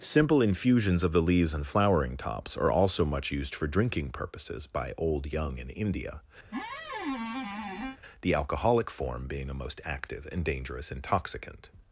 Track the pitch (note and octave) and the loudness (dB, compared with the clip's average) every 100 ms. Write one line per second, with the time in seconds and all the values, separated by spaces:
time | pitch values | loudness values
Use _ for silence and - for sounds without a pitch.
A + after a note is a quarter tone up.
0 | - D3+ D3+ D3+ A2 F#2 B2 B2 G2+ F2 | 6 6 8 6 6 4 4 6 6 4
1 | F2 E2+ E2 F2+ E2 D2 D2 G#2 G2+ E2+ | 4 4 6 6 4 0 0 4 4 4
2 | B1+ B1 - G#1+ - - D2+ C2 F#2+ - | 2 -4 -6 -6 -6 0 2 4 4 4
3 | D#2 C#2+ - C#2+ C#2 - D#2 E2 A#2 - | 0 0 -2 -4 -4 -4 0 2 2 -2
4 | C#2 - - - - - - C#2+ B1+ - | -4 -6 -8 -6 -8 -8 -6 -6 -6 -2
5 | E2 D2 C#2+ D#2 D2+ C2 B1 - G#2+ - | 0 0 -2 -4 -4 -6 -10 -4 -2 -2
6 | - - - - - A#3 A4 C#5+ D#5+ B4+ | -6 -12 -18 -20 -10 -10 -8 -10 -8 -6
7 | E4+ B3+ A3+ A#3+ G#3+ G#3 G#3 F#3 C4 C4+ | -4 -4 -4 -6 -8 -8 -8 -8 -10 -10
8 | - - F#2 D2+ C#2+ C#2 A2+ A#2+ A2 - | -20 -6 -2 0 0 0 2 2 0 -6
9 | C2 B1 B1+ C#2 C2+ C2+ B1 - E2 C#2+ | -6 -6 -6 -6 -6 -8 -8 -8 -8 -8
10 | - - - F2+ D#2 C2+ B1+ B1+ C#2 C2 | -8 -12 -8 -4 -2 -4 -6 -8 -8 -8
11 | - G2 - - - - - - _ | -2 -2 -2 -8 -10 -18 -20 -20 _